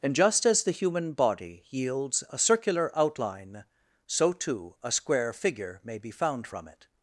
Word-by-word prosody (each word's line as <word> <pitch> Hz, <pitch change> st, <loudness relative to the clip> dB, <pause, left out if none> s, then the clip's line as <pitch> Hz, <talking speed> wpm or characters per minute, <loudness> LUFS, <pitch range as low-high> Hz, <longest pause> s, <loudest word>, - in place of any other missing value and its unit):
And 140 Hz, 0 st, 0 dB
just 205 Hz, +5 st, +5 dB
as 220 Hz, -1 st, +6 dB
the 190 Hz, -, +1 dB
human 175 Hz, -2 st, -2 dB
body 85 Hz, -9 st, -1 dB
yields 130 Hz, 0 st, -2 dB
a -, -, -10 dB
circular 205 Hz, -7 st, +3 dB
outline, 105 Hz, -9 st, -2 dB, 0.4 s
so 165 Hz, +2 st, +3 dB
too 85 Hz, -, -6 dB
a -, -, -7 dB
square 115 Hz, -1 st, +1 dB
figure 115 Hz, -, -4 dB
may 115 Hz, -2 st, -10 dB
be 115 Hz, +1 st, -13 dB
found 130 Hz, 0 st, -3 dB
from 85 Hz, -5 st, -12 dB
it. 80 Hz, -, -26 dB
135 Hz, 170 wpm, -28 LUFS, 105-175 Hz, 0.4 s, as